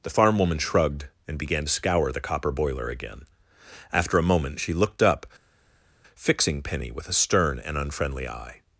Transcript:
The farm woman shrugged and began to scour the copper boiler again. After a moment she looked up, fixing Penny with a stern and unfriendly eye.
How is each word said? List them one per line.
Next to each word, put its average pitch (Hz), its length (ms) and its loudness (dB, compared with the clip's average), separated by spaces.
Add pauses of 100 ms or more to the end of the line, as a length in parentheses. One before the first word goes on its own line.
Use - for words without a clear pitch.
The - 60 -6
farm 107 300 4
woman 85 180 2
shrugged 73 480 2 (220)
and 76 100 -6
began 73 280 -4
to 73 60 -6
scour 82 440 0
the 69 80 -6
copper 73 320 -4
boiler 65 360 -2
again. 57 340 -12 (680)
After 87 260 2
a 80 60 6
moment 80 380 2
she - 120 -4
looked 98 300 0
up, 87 240 4 (880)
fixing - 480 0
Penny 64 260 -6
with 62 180 -10
a 82 60 -6
stern 78 460 2
and 76 180 -6
unfriendly 71 500 -4
eye. 58 340 -14 (180)